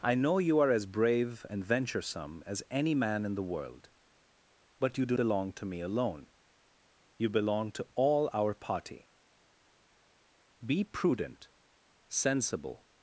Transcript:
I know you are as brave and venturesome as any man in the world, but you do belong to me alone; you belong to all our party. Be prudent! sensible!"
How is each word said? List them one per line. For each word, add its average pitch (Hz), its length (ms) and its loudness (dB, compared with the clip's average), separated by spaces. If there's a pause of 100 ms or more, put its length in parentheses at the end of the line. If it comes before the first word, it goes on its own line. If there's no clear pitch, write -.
I 123 120 2
know 147 240 4
you 160 200 4
are 143 120 6
as 107 160 4
brave 117 600 2
and 101 160 -4
venturesome 92 840 -2
as 98 240 -6
any 151 240 0
man 107 280 0
in 101 120 -2
the 95 120 -2
world, 69 420 -8 (880)
but 131 180 0
you 131 80 2
do 123 100 0
belong 101 380 2
to - 140 -10
me 87 160 -4
alone; 95 480 -2 (880)
you 113 100 2
belong 107 440 0
to - 220 -8
all 147 380 2
our 107 220 0
party. - 560 -8 (1500)
Be 160 200 0
prudent! 95 680 -2 (580)
sensible!" 101 800 -4 (160)